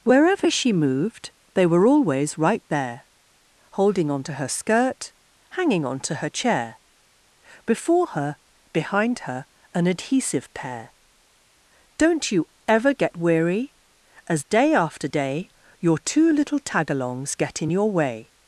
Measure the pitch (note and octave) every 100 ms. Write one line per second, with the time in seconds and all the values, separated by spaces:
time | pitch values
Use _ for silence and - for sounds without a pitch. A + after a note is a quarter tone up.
0 | A#3+ C4 E4 G4 F4+ - B3+ F#3 C#3+ C3
1 | G3+ - - _ _ - F3+ E3+ G#3+ D4
2 | G#3 C3+ D3 - D#3 A3 _ D3+ B2+ A#2
3 | _ _ _ _ _ _ _ - G3 G3
4 | D3+ C#3+ C3+ C#3 C3 - - A3 B3+ -
5 | - _ _ _ _ - F4 F#3 C3+ C3+
6 | - D3+ D3+ - B3 E3 A2+ - _ _
7 | _ _ _ _ _ - - A3+ - F4
8 | F4 E3 C#3+ C#3+ _ _ _ E3 D3+ G3
9 | A3+ A#3+ - B2+ - _ _ F#3 E3+ F3+
10 | - C4+ - C#3 - - C3+ A#2+ A2+ _
11 | _ _ _ _ _ _ _ _ _ -
12 | D#4+ E4 - F#3+ - _ - A3 C4+ C#4
13 | E3+ E3+ E3+ E3 E3 F#3+ C4+ _ _ _
14 | _ - - D#3+ - G#3+ D4 C#4+ E3 -
15 | C#3+ D3+ C3+ D3 F#3+ _ _ _ E3+ D#3
16 | - D4 E4 D4 C#4+ C#4+ - F#3+ D#3 C#3
17 | B2 B2+ C#3 - D3 - D#3+ F3+ G#3+ F3+
18 | C#3+ A2 A#2 _